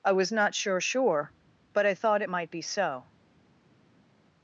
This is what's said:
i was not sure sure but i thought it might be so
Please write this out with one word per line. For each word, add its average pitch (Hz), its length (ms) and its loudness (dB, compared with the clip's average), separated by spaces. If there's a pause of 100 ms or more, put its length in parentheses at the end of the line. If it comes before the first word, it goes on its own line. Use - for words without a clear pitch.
i 196 100 4
was 185 180 2
not 214 240 0
sure 185 260 -2
sure 175 500 0 (420)
but 208 120 2
i 202 80 2
thought 208 300 0
it 202 80 -4
might 175 240 -6
be 165 100 -10
so 151 420 -4 (1400)